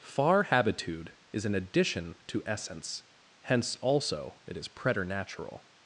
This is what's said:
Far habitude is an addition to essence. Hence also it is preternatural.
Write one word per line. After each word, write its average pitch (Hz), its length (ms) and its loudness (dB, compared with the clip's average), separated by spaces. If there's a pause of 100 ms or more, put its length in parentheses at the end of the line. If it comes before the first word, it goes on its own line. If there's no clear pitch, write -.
Far 180 420 4
habitude 92 680 2 (200)
is 107 140 -2
an 104 80 0
addition 92 600 0 (100)
to - 180 -4
essence. - 600 -6 (380)
Hence 120 360 2
also 123 680 0
it 87 100 -8
is - 100 -8
preternatural. 98 960 -4 (220)